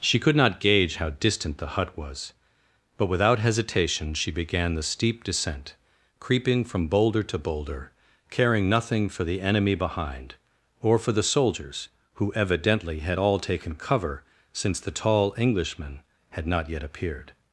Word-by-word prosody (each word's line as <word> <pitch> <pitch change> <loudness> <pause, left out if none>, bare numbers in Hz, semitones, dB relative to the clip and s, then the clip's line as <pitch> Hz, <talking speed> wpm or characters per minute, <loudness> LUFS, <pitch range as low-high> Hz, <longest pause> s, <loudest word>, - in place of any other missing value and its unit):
She - - +5
could 155 +6 +4
not 120 -11 +5
gauge 100 -4 +5
how 80 -1 -4
distant 80 -2 -1
the - - -8
hut - - -2
was, 70 -4 -10 0.6
but - - +2
without 100 +6 +4
hesitation 110 -9 0
she 75 - -1
began 85 0 -1
the 80 - -4
steep 115 +9 -1
descent, 80 -6 -3 0.4
creeping 125 -1 +1
from 90 -6 -3
boulder 110 +4 +3
to 105 - -5
boulder, 70 -4 -7 0.4
caring 115 -6 +3
nothing 115 -1 +1
for 95 - -5
the 90 +2 -3
enemy 100 0 +3
behind, 80 -8 -6 0.5
or 115 +1 +5
for 115 +2 -1
the 105 -2 +1
soldiers, - - 0 0.3
who 100 0 -2
evidently 95 -4 +1
had 90 +4 -2
all 100 0 +2
taken 85 -3 -4
cover - - -2 0.3
since - - -2
the - - -8
tall 105 -2 +2
Englishman 85 - -1 0.3
had 80 - -8
not 85 -2 -1
yet 80 -2 -7
appeared. 75 - -8
95 Hz, 155 wpm, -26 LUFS, 80-110 Hz, 0.6 s, She